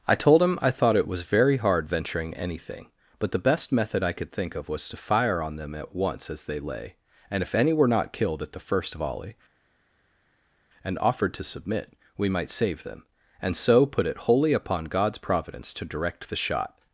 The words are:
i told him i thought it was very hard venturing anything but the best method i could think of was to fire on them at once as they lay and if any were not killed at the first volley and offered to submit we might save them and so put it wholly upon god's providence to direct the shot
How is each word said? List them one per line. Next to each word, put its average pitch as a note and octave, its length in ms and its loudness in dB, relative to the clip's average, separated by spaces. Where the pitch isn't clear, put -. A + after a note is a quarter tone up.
i - 80 4
told D#3 260 8
him F3+ 200 2
i B2+ 100 2
thought A#2 240 4
it G2 120 4
was F2+ 140 -4
very B2+ 360 4
hard F#2 300 0
venturing D#2+ 460 -4
anything - 540 -8
but G#2 120 -2
the - 80 -2
best C3+ 320 0
method G#2+ 320 0
i F2 100 0
could - 180 -10
think F2 240 -4
of D2+ 120 -8
was D2+ 220 -4
to - 80 -10
fire G#2+ 440 0
on D#2 160 -6
them D2+ 180 -8
at - 180 -10
once F2+ 360 -2
as D#2 160 -10
they D2 140 -6
lay B1 360 -8
and G2 140 -2
if - 100 -4
any C3 180 4
were D3+ 160 4
not A2+ 260 0
killed D#2+ 280 -2
at D2+ 120 -10
the F#2 60 -12
first - 360 -2
volley D2 400 -6
and F2+ 160 -4
offered G#2 360 0
to - 80 -8
submit - 480 -6
we G2+ 140 0
might F2+ 220 -2
save F#2 320 -2
them - 220 -14
and F2+ 160 -2
so B2 300 6
put G#2 180 0
it D#2+ 140 -2
wholly C#3+ 340 2
upon E2+ 320 -2
god's G2 320 -2
providence - 580 -4
to G2 100 -6
direct D#2+ 440 -6
the G#2 60 -6
shot - 400 -4